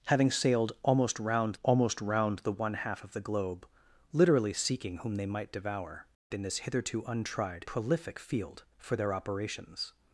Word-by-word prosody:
Having 135 -2 +6
sailed 120 -4 +4
almost 130 -4 +4
round 110 -1 +1
almost 125 -4 +4
round 105 -1 +1
the 105 - -2
one 110 +1 -2
half 105 0 -4
of 100 - -16
the - - -4
globe, 100 -3 -4 0.5
literally 150 - +6
seeking 105 -7 -1
whom 105 +4 -4
they 100 0 -3
might 105 0 -5
devour, 100 -5 -6 0.3
in 100 -1 -4
this 95 -1 -1
hitherto 120 -3 -2
untried 110 -7 -4
prolific 160 +8 -2
field - - -6
for 120 - -3
their 105 -3 0
operations. 100 +2 -5
110 Hz, 160 wpm, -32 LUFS, 100-120 Hz, 0.5 s, Having